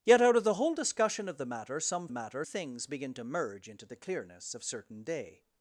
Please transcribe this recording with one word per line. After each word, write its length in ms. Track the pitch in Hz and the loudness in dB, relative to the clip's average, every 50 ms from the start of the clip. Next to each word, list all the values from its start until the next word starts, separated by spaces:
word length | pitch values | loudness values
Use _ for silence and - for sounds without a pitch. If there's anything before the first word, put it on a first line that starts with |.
| _ | _
Yet 180 | 214 240 240 | 8 8 10
out 140 | 240 247 233 | 10 8 6
of 80 | 240 196 | 6 4
the 120 | 220 202 | 4 2
whole 180 | 185 269 330 330 | 4 2 2 2
discussion 560 | 330 277 - - - 220 214 - - 202 190 | 0 -2 -2 2 2 2 2 2 -4 -6 -6
of 80 | 160 | -6
the 80 | 139 135 | -6 -4
matter 340 | 123 123 113 113 - 143 156 | -4 -4 -6 -6 -6 -6 -4
some 280 | 156 - 180 175 175 147 | -2 -2 -2 -4 -4 -6
matter 340 | 120 120 113 107 - 135 160 | -8 -8 -8 -6 -6 -8 -8
things 420 | - - 202 170 139 123 120 - | -6 -6 -6 -6 -6 -8 -10 -8
begin 280 | - 147 135 139 131 127 | -8 -6 -6 -6 -8 -8
to 100 | 131 117 | -8 -8
merge 460 | 120 151 175 151 107 98 101 - 110 | -4 -4 -2 -2 -4 -6 -12 -14 -18
into 160 | 104 98 113 | -18 -18 -16
the 100 | 101 120 | -16 -18
clearness 580 | _ - 185 185 151 104 87 87 87 - - - | _ -8 -6 -6 -6 -6 -10 -16 -16 -14 -12 -12
of 80 | 117 | -10
certain 420 | - - 135 110 - _ 110 107 110 | -8 -8 -8 -8 -10 _ -16 -12 -8
day. 400 | 151 165 147 107 82 92 _ _ _ _ _ | -6 -6 -6 -6 -10 -14 _ _ _ _ _